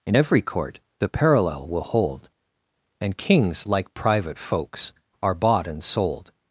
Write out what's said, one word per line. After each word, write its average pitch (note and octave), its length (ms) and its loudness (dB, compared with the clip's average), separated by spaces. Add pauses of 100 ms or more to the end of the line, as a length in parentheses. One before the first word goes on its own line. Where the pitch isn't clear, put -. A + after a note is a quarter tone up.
In G#2 120 4
every C#3 280 4
court - 380 -6 (200)
the G2 100 0
parallel F#2+ 580 2
will E2 160 -4
hold; F2 460 -2 (720)
And G2 160 -4
kings, A2 500 2
like G2 280 -2
private G#2 440 -2
folks, - 540 -6 (300)
are G2 120 -2
bought G#2 320 0
and F2+ 160 -10
sold. E2+ 480 -2 (200)